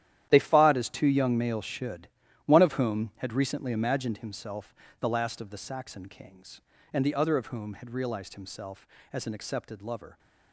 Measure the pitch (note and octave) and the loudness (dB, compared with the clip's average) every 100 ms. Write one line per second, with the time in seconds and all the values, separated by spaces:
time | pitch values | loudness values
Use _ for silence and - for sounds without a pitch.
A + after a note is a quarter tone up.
0 | _ _ _ C#3 - D3+ D3+ C3+ A#2 - | _ _ _ 6 8 6 8 4 -2 0
1 | D3 C#3 C3 A#2+ A#2+ A2 - - B2+ F2 | 2 4 2 0 0 -4 -6 -8 -8 -8
2 | - _ _ _ - D3+ F3+ - A#2+ G#2+ | -16 _ _ _ 6 8 8 4 0 0
3 | G#2 _ B2 A#2 C#3 D3 C3 A2+ A#2 C3+ | -4 _ -4 -2 -2 -2 -4 -2 0 0
4 | B2+ G#2 A2 - A2 G#2 - _ - _ | -2 -6 -8 -10 -10 -10 -12 _ -20 _
5 | A#2+ A#2 A#2 - G#2+ G2+ - C3 - G2 | 0 0 -2 -6 -12 -12 -10 -10 -10 -14
6 | F#2+ - - F#2+ - - _ _ _ C#3 | -14 -16 -20 -20 -20 -20 _ _ _ 0
7 | C3+ C#3 D#3+ D3 - A#2 G#2+ G2+ A#2+ B2 | 0 2 2 0 -2 -8 -8 -10 -10 -6
8 | B2+ G#2+ F#2 - F#2 - G2 G2 _ - | -4 -6 -10 -14 -14 -12 -12 -14 _ -20
9 | - C3+ A#2 A2 - C3 - G#2 G#2 A#2 | -10 -8 -6 -8 -6 -6 -6 -14 -10 -10
10 | D#2+ - _ _ _ | -10 -20 _ _ _